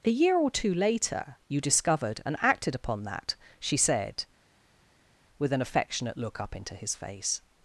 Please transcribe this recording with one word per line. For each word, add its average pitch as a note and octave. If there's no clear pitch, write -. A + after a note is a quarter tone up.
"A A3+
year E4
or D#4
two G#3
later G3
you C#3+
discovered C#3
and D3
acted A#3
upon A2
that," -
she -
said, G#2
with C#3
an C3+
affectionate -
look A2+
up -
into F#2+
his -
face. G2